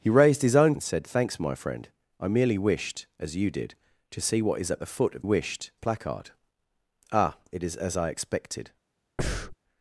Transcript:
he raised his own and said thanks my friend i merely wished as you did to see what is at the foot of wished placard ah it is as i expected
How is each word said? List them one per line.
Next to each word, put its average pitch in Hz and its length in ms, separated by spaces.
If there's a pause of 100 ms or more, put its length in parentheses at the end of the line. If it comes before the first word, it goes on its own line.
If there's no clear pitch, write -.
he - 80
raised 139 320
his 123 140
own 151 180
and - 100
said - 240
thanks - 320
my 73 160
friend 62 380 (280)
i 92 100
merely 117 280
wished 95 500 (120)
as 82 180
you 98 140
did 67 240 (360)
to - 120
see 113 180
what 107 180
is 90 120
at - 80
the - 140
foot - 220
of 64 100
wished - 540
placard 80 560 (800)
ah 98 260 (140)
it 87 140
is 82 100
as 92 220
i 85 140
expected - 600 (1120)